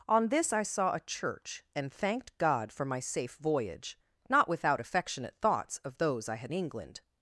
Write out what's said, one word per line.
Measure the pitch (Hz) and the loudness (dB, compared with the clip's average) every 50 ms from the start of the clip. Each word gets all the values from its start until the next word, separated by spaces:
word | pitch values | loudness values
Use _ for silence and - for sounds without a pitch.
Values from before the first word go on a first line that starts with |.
| _ | _
On | - 220 226 226 220 | 4 4 4 4 4
this | 254 311 339 - | 4 2 2 2
I | - 220 208 | 0 0 -2
saw | - - - 190 185 - | -2 0 0 2 2 0
a | 165 | -2
church, | _ - - - - 139 104 - _ - - - _ _ _ | _ -6 -6 -2 -2 -4 -4 -4 _ -12 -12 -12 _ _ _
and | 147 139 139 | -4 -4 -4
thanked | - - - 196 220 254 - - _ | -4 -2 0 0 0 -2 -6 -12 _
God | _ 170 160 143 120 110 107 | _ 4 4 4 2 0 -6
for | - - 143 | -4 -4 -2
my | 135 131 127 | -2 -2 -4
safe | 127 - - 165 127 120 - | -4 -4 -4 -4 -4 -4 -8
voyage, | - 143 156 151 139 113 92 76 - - - - _ _ _ _ _ _ - | -2 0 2 2 2 2 -2 -6 -8 -10 -12 -12 _ _ _ _ _ _ 2
not | 262 294 254 | 4 4 4
without | - 170 156 - 156 143 120 | 4 0 0 2 2 2 2
affectionate | 117 - - 185 - - - 143 123 - _ _ | 0 0 -2 -2 0 0 -6 -6 -6 -8 _ _
thoughts | - 220 180 107 - - - - | 2 2 2 2 -2 -6 -10 -10
of | - 135 127 | -10 -12 -4
those | - 165 156 131 117 107 - | 0 0 0 0 0 -2 -6
I | 110 | -6
had | 110 123 120 | -6 -6 -4
England. | 151 190 185 147 - 113 80 67 - - _ _ _ _ | -2 -2 -2 -4 -6 -8 -10 -10 -14 -20 _ _ _ _